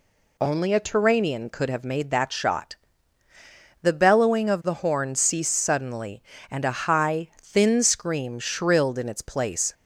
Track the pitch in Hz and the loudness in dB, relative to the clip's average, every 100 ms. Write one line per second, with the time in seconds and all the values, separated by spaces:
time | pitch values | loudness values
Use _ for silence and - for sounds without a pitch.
0 | _ _ _ _ 143 156 185 208 208 220 | _ _ _ _ -2 -2 0 -2 0 2
1 | 214 233 185 120 117 - 135 127 127 135 | 2 2 0 -4 -8 -6 -4 -4 -4 -4
2 | 143 131 131 - 117 87 - - _ _ | -2 -2 -2 -2 -2 -2 -8 -20 _ _
3 | _ _ _ - - - - _ 175 151 | _ _ _ -20 -20 -20 -20 _ -2 4
4 | 185 220 226 226 214 190 180 165 170 143 | 6 6 4 2 0 -2 -2 -2 -2 0
5 | 135 131 - 165 165 - - 147 131 117 | -2 0 0 0 -2 -2 0 -2 -2 -8
6 | 110 101 _ - - 139 139 - - 160 | -8 -12 _ -20 -10 -4 -2 -2 0 2
7 | 156 160 165 _ - 202 214 233 233 - | 2 -2 -6 _ -2 2 4 4 2 0
8 | 175 156 127 120 - - 175 170 135 123 | -2 -4 -4 -8 -8 -2 2 4 4 -2
9 | 123 107 - 139 120 85 - _ | -6 -8 -6 -4 -4 -2 -6 _